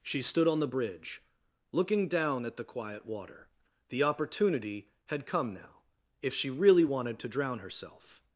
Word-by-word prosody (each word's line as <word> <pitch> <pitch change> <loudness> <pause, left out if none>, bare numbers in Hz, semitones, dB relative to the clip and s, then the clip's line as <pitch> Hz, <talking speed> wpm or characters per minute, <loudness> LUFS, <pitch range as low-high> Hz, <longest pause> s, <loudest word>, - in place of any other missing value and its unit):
She 140 - -2
stood 165 +6 +4
on 155 -1 +3
the 150 - +1
bridge, 125 -3 -5 0.5
looking 195 +1 +2
down 150 -8 0
at 115 - -7
the 120 - -7
quiet 105 -1 -9
water. 105 -5 -11 0.4
The 135 +3 +2
opportunity 145 - 0 0.2
had 145 -3 -4
come 110 -5 -1
now, 95 - -18 0.4
if - - -1
she 135 - +1
really 175 +4 +8
wanted 125 -6 -2
to - - -5
drown 125 -1 -2
herself. 95 -2 -11
135 Hz, 165 wpm, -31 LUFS, 115-155 Hz, 0.5 s, really